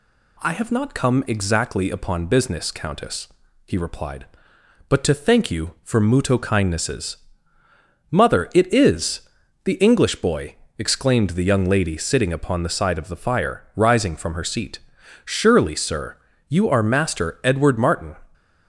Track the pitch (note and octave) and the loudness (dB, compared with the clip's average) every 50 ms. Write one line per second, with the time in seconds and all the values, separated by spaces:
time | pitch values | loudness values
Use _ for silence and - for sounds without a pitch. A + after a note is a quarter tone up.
0 | _ _ _ _ _ _ _ _ - E3 E3 - A3+ A3 A#3 B3+ C#4+ C#4 - - | _ _ _ _ _ _ _ _ -6 -6 -4 -4 -4 -2 -2 -4 -4 -6 -6 -2
1 | - B2+ B2 C3+ - - A#2 G#2+ G2 G2 A2 G#2+ B2 - - G2+ F#2 - - G2 | 0 2 2 0 0 -2 -4 -4 0 0 0 0 0 -2 -2 -4 -2 -2 -4 -6
2 | - - F#2 E2+ E2+ E2+ B2+ C3 B2+ - F2 D#2 - - - - - D#2 C#2+ - | -4 -4 -4 -4 0 2 2 2 2 0 -4 -6 -6 -8 -8 -8 -10 -10 -10 -10
3 | - - - - - _ - _ _ _ _ _ _ - - F2+ E2+ D#2+ - - | -12 -10 -10 -12 -12 _ -20 _ _ _ _ _ _ -4 -4 -4 -4 -4 -6 -8
4 | - D2 C#2 C2 - - - _ _ _ _ _ _ _ _ _ - _ C3+ - | -8 -8 -10 -12 -16 -20 -20 _ _ _ _ _ _ _ _ _ -2 _ 0 0
5 | - - C#3 - - - A#3 A#3+ - - F2 D#2+ D#2+ E2 - _ _ - - A2+ | 2 0 0 2 2 2 4 4 2 -2 -4 -6 -6 -8 -10 _ _ 0 2 2
6 | G#2 G#2+ A#2+ C#3 - - B2+ A#2+ - - A2 G#2 G2 F#2 E2+ E2 - - C#2+ - | 4 4 4 2 4 2 0 0 0 0 0 2 2 2 0 -2 -4 -6 -8 -8
7 | - - - _ _ - - _ _ _ _ _ _ _ _ _ _ _ _ _ | -10 -12 -12 _ _ -20 -20 _ _ _ _ _ _ _ _ _ _ _ _ _
8 | _ _ C#3+ F3+ A3+ A#3 - F#2 E2 - - A2+ - - - B3+ C#4+ G#3 F2 E2+ | _ _ 4 4 4 6 4 2 0 4 2 2 4 4 4 4 6 4 4 2
9 | - - - - - _ _ _ _ _ _ _ _ G3 F#3 - F#3+ A3 B3 - | -4 -6 -8 -8 -14 _ _ _ _ _ _ _ _ -4 0 2 4 4 6 4
10 | C3 F#2+ - - - F2+ D#2 C#2+ C#2+ D2 - _ - _ _ - A2 - - - | 4 0 0 -2 -2 -2 -2 -4 -8 -12 -16 _ -20 _ _ -8 -4 -4 -4 -2
11 | - C3+ B2+ A#2+ G#2 F2 E2+ F2+ F2+ F#2+ G2 G2 F#2 F2+ G2 G2 F#2 E2 D#2+ D#2+ | 0 2 2 2 2 0 0 -2 0 2 2 2 2 2 2 2 2 -2 -4 -6
12 | - - - C3 A2 F2 E2 - - - F#2 F2 E2+ F#2 - - G#2 F#2 F2 F2+ | -4 -2 0 0 0 0 -2 -6 -4 -4 -4 -4 -2 -4 -2 -2 -2 -2 -2 -4
13 | D#2+ - E2+ - - B2+ B2+ A#2 D#2+ C2 A#1 - - _ _ G2 A2 A2+ A#2+ A#2 | -6 -10 -12 -8 -6 -4 -4 -2 -4 -6 -8 -12 -18 _ _ 0 2 4 4 2
14 | G2+ F2+ D#2 - - E2+ D#2+ E2+ D#2+ - - - - - - - - - _ _ | 0 -2 -6 -6 -8 -8 -6 -6 -8 -6 -6 -6 -8 -8 -12 -18 -20 -20 _ _
15 | - - - - _ - - - - G#3+ A#3+ F#3+ A2+ D#2+ D2+ - - - E2 D2+ | -20 -20 -20 -20 _ -10 -8 2 4 6 6 6 4 2 -2 -6 -6 -6 -6 -6
16 | C2 A#1 - _ _ _ _ _ _ _ C#3 F3+ G#3+ G3+ C#3+ A#2+ G#2+ G#2+ B2 C#3 | -8 -10 -16 _ _ _ _ _ _ _ 0 0 2 2 2 2 2 2 2 0
17 | D#3+ D#3 - - E2+ E2 - _ - B2 C3+ C3+ C#3+ C#3+ B2+ A2 A#2 D3+ E3 - | 0 -2 -4 -4 -4 -6 -6 _ 0 0 2 4 4 2 4 4 2 0 0 -2
18 | D#2+ D#2 D2+ - - _ _ _ _ _ _ _ _ | -6 -16 -16 -18 -20 _ _ _ _ _ _ _ _